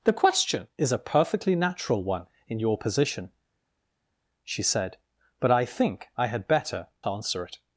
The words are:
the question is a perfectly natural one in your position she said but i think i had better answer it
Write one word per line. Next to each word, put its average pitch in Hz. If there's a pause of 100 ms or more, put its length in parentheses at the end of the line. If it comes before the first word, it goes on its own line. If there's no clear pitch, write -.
the 214
question - (100)
is 139
a 120
perfectly 185
natural 170
one 90 (200)
in 113
your 110
position 107 (1120)
she -
said - (420)
but 123
i 123
think -
i 120
had 110
better 143 (180)
answer 101
it - (180)